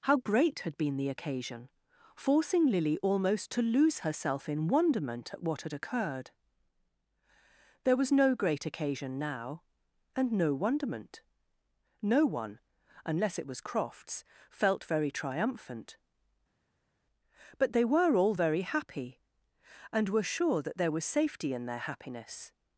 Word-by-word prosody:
How 280 +1 +6
great 255 +6 +2
had 165 -5 -6
been 145 -4 -1
the 140 0 -1
occasion, 130 -4 -6 0.5
forcing 315 +4 +3
Lily 170 - +2
almost 195 +1 +1
to 240 - 0
lose 275 +7 +4
herself 150 -3 -2
in 155 +2 -1
wonderment 165 - +1
at - - -12
what 160 -3 -2
had 160 - -8
occurred! 145 - -4 1.5
There 255 -1 +5
was 270 0 +1
no 275 -1 +6
great 160 - -1
occasion 140 -4 -4
now, 145 +1 -6 0.5
and 260 -2 +1
no 170 -9 +2
wonderment. 270 - -3 0.8
No 240 +9 +4
one, 110 - -4 0.4
unless 170 +4 0
it - - -6
was 130 -2 -6
Crofts, - - -4 0.3
felt 195 -1 +1
very 155 -3 0
triumphant. 170 - -4 1.6
But 265 -3 +2
they 235 0 +4
were 320 +5 +5
all 200 +3 +5
very 170 -2 +1
happy, 140 - -5 0.7
and 215 -2 +1
were 215 0 +2
sure 320 - +1
that - - -7
there 175 -3 +1
was 160 +1 -1
safety 295 - +1
in 120 -1 -6
their 120 0 -5
happiness. 120 -4 -9
175 Hz, 135 wpm, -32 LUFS, -, 1.6 s, How